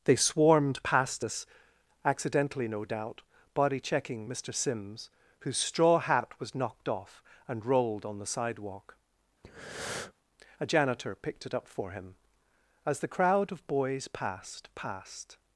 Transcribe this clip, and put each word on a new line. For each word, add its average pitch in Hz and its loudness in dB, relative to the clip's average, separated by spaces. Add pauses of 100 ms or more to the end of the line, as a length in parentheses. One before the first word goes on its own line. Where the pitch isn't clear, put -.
They 139 8
swarmed 151 6
past 131 0
us, - -6 (600)
accidentally, 139 0
no 107 -4
doubt, 110 -6 (320)
body 139 2
checking 123 -4
Mister 123 -8
Sims, 110 -4 (300)
whose 131 -6
straw 165 4
hat 139 2
was - -10
knocked - -4
off 101 -6 (260)
and 113 -6
rolled 117 2
on 104 -6
the 101 -8
sidewalk. 104 -6 (1600)
A 147 -2
janitor 127 2
picked - -10
it 127 -4
up 120 -4
for 98 -6
him 92 -12 (680)
as 147 0
the 156 -4
crowd 190 4
of 175 -12
boys 135 -2
passed - -8
passed. - -12 (180)